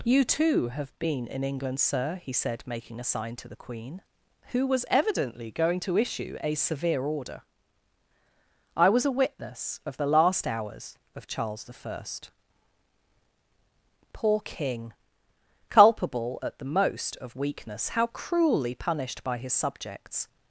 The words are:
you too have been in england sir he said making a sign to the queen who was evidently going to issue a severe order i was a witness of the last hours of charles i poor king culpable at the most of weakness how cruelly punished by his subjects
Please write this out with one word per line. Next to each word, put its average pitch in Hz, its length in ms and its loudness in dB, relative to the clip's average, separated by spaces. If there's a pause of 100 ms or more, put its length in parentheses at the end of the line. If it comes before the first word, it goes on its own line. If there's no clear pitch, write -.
you 262 200 4
too 247 460 2
have 135 280 -8
been 127 300 -2
in 135 160 -4
england 135 360 -4
sir 143 360 0
he 151 180 -8
said 120 320 -4
making 117 340 -8
a 117 40 -8
sign 117 320 -4
to - 120 -14
the 120 80 -12
queen 123 460 -10 (460)
who 254 180 0
was 254 240 0
evidently 160 640 0
going 170 300 2
to 180 160 0
issue 135 440 -2
a 156 140 -2
severe 151 480 0
order 147 400 -6 (1300)
i 170 140 8
was 240 160 4
a 285 60 2
witness 175 760 -4
of 139 120 -6
the 143 100 0
last 160 400 4
hours 113 500 -6 (180)
of - 120 -14
charles 110 420 -6
i 101 340 -10 (2000)
poor 214 280 2
king 120 540 -6 (760)
culpable 160 720 8
at - 160 -6
the 127 80 -10
most 147 520 0
of 123 180 -10
weakness 147 540 -6
how 233 180 0
cruelly 233 680 0
punished 147 500 -4
by 123 140 -2
his 127 160 -6
subjects - 760 -6 (220)